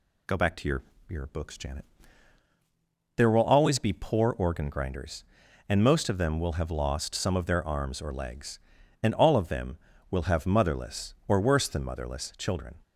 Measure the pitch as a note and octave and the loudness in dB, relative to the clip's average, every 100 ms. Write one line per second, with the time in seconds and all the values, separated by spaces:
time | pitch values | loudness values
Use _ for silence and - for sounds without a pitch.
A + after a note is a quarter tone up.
0 | _ _ - F#2+ F2 - D2 C2+ - _ | _ _ -6 0 0 0 -4 -4 -6 _
1 | - D#2+ C2+ D#2 - - - - - _ | -12 -10 -8 -10 -10 -12 -12 -12 -14 _
2 | - _ _ _ _ _ _ _ _ _ | -20 _ _ _ _ _ _ _ _ _
3 | _ - A#2 A2+ - C#3 D#3 C3+ A2 F2+ | _ 4 6 6 6 6 6 2 -2 -4
4 | - A2 A2+ - F2 E2 D2 C#2+ C2 C2+ | -2 2 2 2 -2 0 -4 -4 -6 -6
5 | - - _ _ _ _ - G3 A2+ D#3+ | -12 -16 _ _ _ _ 0 4 6 4
6 | - F2+ E2 D#2+ E2+ D#2 E2 D#2+ C#2+ D2 | 0 -2 -2 0 -2 -2 -4 -2 -2 -2
7 | - - G2+ F#2 E2+ F2 D2+ D2 C#2 B1+ | -6 -4 -2 -2 0 0 0 -4 -4 -6
8 | D2+ C2 C2 C2 - - _ _ - _ | -8 -8 -8 -10 -16 -18 _ _ -20 _
9 | A2 - D3+ C3 E2+ C2+ B1 C2 _ - | -2 4 4 4 0 -6 -6 -12 _ -20
10 | _ F#2 E2 E2 F2+ G#2 F2+ C2 A#1+ - | _ -2 0 0 2 2 2 -2 -8 -12
11 | - - - G2 A2+ C#3 - D2+ B1+ B1 | -14 -14 0 2 4 2 0 -4 -6 -8
12 | B1 B1 - - - F2+ B1+ - _ | -8 -10 -12 -8 -6 -6 -8 -18 _